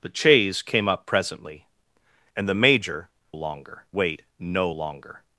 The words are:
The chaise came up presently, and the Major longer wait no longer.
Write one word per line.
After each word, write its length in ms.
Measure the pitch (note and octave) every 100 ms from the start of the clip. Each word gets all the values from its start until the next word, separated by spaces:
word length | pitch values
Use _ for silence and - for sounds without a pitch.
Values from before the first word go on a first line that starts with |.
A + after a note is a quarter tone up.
The 100 | -
chaise 520 | - D#3 C#3 G2 F#2+
came 260 | - A2+ G2+
up 160 | F2+
presently, 600 | - G2+ F2+ - E2 D#2+ _ _ _ _ _ _ _
and 140 | - G2
the 60 |
Major 540 | F#2+ C3 C3 F#2 D#2 - _ _
longer 560 | D#2 D#2 D2 - - _
wait 320 | F#2+ F2+ D#2 _ _
no 320 | F2 F#2 F2+
longer. 560 | D#2+ D#2 C#2+ - - _